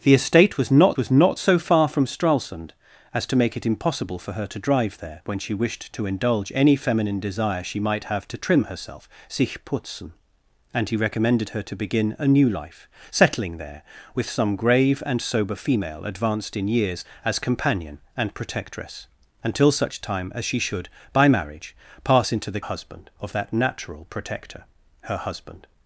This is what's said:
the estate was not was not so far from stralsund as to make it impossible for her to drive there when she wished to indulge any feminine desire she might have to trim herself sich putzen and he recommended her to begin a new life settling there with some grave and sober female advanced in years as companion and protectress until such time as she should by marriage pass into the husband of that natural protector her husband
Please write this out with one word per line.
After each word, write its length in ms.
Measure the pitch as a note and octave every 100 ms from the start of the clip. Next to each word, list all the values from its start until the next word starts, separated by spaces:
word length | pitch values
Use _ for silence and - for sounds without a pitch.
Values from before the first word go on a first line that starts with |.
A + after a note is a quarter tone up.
the 100 | C#3
estate 420 | C3+ - E3 G3+ -
was 140 | B2
not 260 | C3+ F#3+ -
was 140 | A2+
not 260 | C3 F3+ -
so 220 | - F3
far 280 | - E3 D3+
from 200 | - C3+
stralsund 640 | - E3 C#3 - E2+ D#2+ _ _ _ _
as 140 | A#2+ -
to 80 |
make 220 | C3 A#2 A2+
it 100 | A2+
impossible 500 | G#2+ E3+ - F#2 F2+
for 160 | -
her 140 | F#2+ G2+
to 120 | G#2
drive 380 | C#3 C3+ A2 -
there 220 | D#2+ D#2
when 120 | - G2+
she 160 | -
wished 400 | G#2 A#2 - -
to 140 | - G2+
indulge 440 | F#2+ B2 A2 G2+
any 200 | C3+ C#3+
feminine 440 | C#3 - A2+ G#2 G2+
desire 440 | G2+ F#2+ A2 F#2
she 160 | F2+ G#2
might 260 | G#2+ G#2+
have 220 | - G#2 -
to 100 | -
trim 260 | - E3+
herself 420 | A2 F#2 - C#2+ - - -
sich 340 | - C3 -
putzen 480 | - C3+ - - F2 - _ _ _ _ _
and 160 | A#2+ A2
he 80 | A2
recommended 540 | A2 A2+ A2+ A#2+ G#2+
her 100 | A2
to 140 | -
begin 400 | F#2+ G2+ A2+ G#2+ -
a 100 | C#3
new 220 | C#3 C3
life 400 | F2+ D2+ - - - -
settling 480 | - F#3+ - F#2 E2
there 240 | D2+ D2 _ - -
with 120 | - A2+
some 280 | - G#2+
grave 480 | G2 A2+ B2 C3+ C3+
and 160 | - A#2+
sober 340 | - A2+ G2+
female 500 | G2 - A#2 E2 D#2
advanced 520 | F#2 F#2+ A2+ G#2+ - G#2
in 100 | G2
years 380 | A#2 G2 F2+ - -
as 140 | A2+ G#2
companion 600 | - A#2+ D3+ G2+ D#2 D2 _ -
and 160 | G#2+
protectress 720 | - A2+ G#2+ - - - - - _ _ _
until 280 | A#2 G#2+ C#3+
such 300 | - C3+ -
time 300 | - F#2+ F#2
as 100 | A#2+
she 140 | - B2
should 320 | - G2 E2+ - -
by 160 | C3 C#3+
marriage 480 | A#2 D2 D2+ - _ - -
pass 300 | - C3 A2+
into 160 | A2 -
the 120 | G2+
husband 480 | - F2+ - E2+ - _
of 140 | G2+
that 180 | G#2 -
natural 540 | A2 B2+ - - D2+ D#2
protector 580 | G#2+ - G#2+ - - - _ _ _
her 160 | - G2
husband 480 | - F2 - E2+ - _